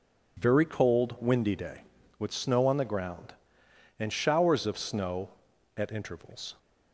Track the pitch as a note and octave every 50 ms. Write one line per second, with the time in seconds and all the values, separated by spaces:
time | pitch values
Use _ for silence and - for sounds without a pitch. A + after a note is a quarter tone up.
0 | _ _ _ _ _ _ _ - - A#2+ B2+ D3 E3 D#3+ - - C3+ B2 A#2 A#2+
1 | B2 A#2 A2 - A#2 A#2+ B2+ B2 A2+ G#2 G2 E2 F2+ D#2 - - - - _ _
2 | _ _ _ _ G#2+ G#2 - - - C#3 B2+ B2 B2+ C3+ C3+ C#3+ C3+ G#2+ G#2+ G2
3 | F#2 F2+ F2 - - - - _ _ _ _ _ _ _ _ - _ _ _ -
4 | A2+ G#2+ - - - D#3 D3 E3 F3+ F3 D#3 A2 - G#2+ G2 - - - - G#2
5 | F#2+ F2+ F2+ F#2 F#2+ - - _ _ _ _ _ _ _ _ - G#2 - A2 G#2+
6 | G2+ - F2 E2 - - - - - - - _ _ _ _ _ _ _